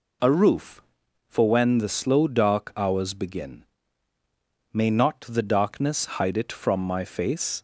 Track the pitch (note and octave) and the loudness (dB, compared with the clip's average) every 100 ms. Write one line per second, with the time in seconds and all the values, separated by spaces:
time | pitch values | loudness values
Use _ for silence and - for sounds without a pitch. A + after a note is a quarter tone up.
0 | _ _ B2+ D#3 G3+ F2 - - _ _ | _ _ 2 6 4 2 -6 -20 _ _
1 | _ _ _ - A2 A#2 A#2+ A#2+ G#2 - | _ _ _ 0 4 4 4 2 0 -4
2 | C3 C#3 D#3 A#2 G#2 G#2 - - G2 F#2+ | 0 2 2 2 2 2 -4 -4 -2 -2
3 | F#2+ G2 F#2+ F#2 C#2 A#1 _ _ _ _ | -4 -6 -8 -8 -10 -14 _ _ _ _
4 | _ _ _ _ _ _ _ A2 A2 A2 | _ _ _ _ _ _ _ -2 0 2
5 | C#3 - - A#2 G2+ G#2 G#2 - C#3 D3+ | 0 -2 -6 -4 0 0 0 -2 -4 -4
6 | - - F#2+ G2 A2+ - - F#2+ F#2 F#2 | -8 -4 -2 -2 -6 -4 -2 -2 -2 -4
7 | F#2 - F#2 D#3+ - - | -6 -4 -4 -4 -8 -8